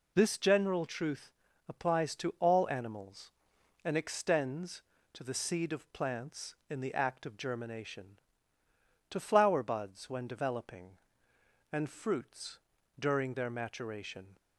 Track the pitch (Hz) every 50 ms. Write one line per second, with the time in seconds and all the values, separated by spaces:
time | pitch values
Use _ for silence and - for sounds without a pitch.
0 | _ _ _ 175 220 208 - - - 190 202 202 196 196 185 175 165 - - -
1 | 175 156 143 - - - _ _ _ _ _ _ _ - - _ - 175 165 165
2 | 160 151 - - - 170 - _ 180 175 180 185 185 - 143 127 120 113 107 104
3 | 98 98 98 - - - _ _ _ _ _ _ _ _ _ _ _ 175 151 160
4 | - - - - - - 170 156 139 131 131 160 185 175 - - _ _ _ _
5 | _ _ - - 120 123 123 - - - 180 170 165 160 156 147 - _ - -
6 | 151 131 123 117 120 156 - - - - - _ _ _ - 131 127 131 - 143
7 | 135 131 127 - - 139 107 104 - 131 123 117 120 117 113 113 107 - - 107
8 | 92 98 101 _ _ _ _ _ _ _ _ _ _ _ _ _ _ _ _ _
9 | _ _ - 190 - - 220 208 208 202 180 139 120 - 117 107 104 98 95 -
10 | - - 131 127 123 117 123 107 143 131 123 117 - - 113 92 90 92 95 _
11 | _ _ _ _ _ _ _ _ _ _ _ _ _ _ - 151 151 143 - -
12 | - 226 190 127 - _ - - - - - - _ _ _ _ _ _ _ -
13 | 139 147 143 139 135 131 123 131 123 120 120 120 117 113 - - 127 110 107 104
14 | 98 - - 98 95 95 95 _ _ _ _